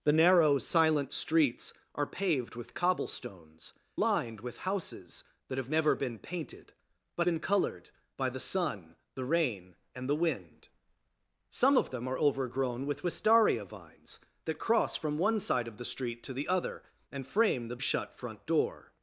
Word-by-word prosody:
The 150 - +3
narrow, 160 -2 +5
silent 155 -2 +4
streets 155 -6 +3 0.2
are 145 0 -2
paved 160 -13 -2
with 120 -1 -10
cobblestones, 95 - -3 0.3
lined 115 -3 0
with 120 +2 -9
houses 185 - -2 0.3
that 130 - -5
have 130 -2 -4
never 155 +1 +2
been 125 -5 -5
painted, 175 +4 -8 0.4
but 170 - -1
been 170 -2 0
colored 200 +4 -1 0.3
by 130 -1 -1
the 130 +1 -7
sun, 120 - +1 0.2
the 130 - -5
rain, 120 - -1 0.2
and 130 0 -6
the 145 - +1
wind. 140 - -4 0.8
Some 270 +3 +5
of - - +2
them 125 -1 -6
are 130 - -3
overgrown 135 -3 -1
with 145 0 -4
wistaria 210 - +4
vines 90 - -13 0.3
that 160 -1 -4
cross 230 0 +1
from 150 -1 -2
one 215 +6 +1
side 125 - +3
of 110 -3 -11
the 120 - 0
street 120 -2 -3
to 130 - -7
the 140 +3 -4
other 185 0 -2 0.3
and 135 -1 -7
frame 135 - 0
the 125 - -6
shut - - +2
front - - -10
door. - - -1
140 Hz, 165 wpm, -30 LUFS, 120-170 Hz, 0.8 s, narrow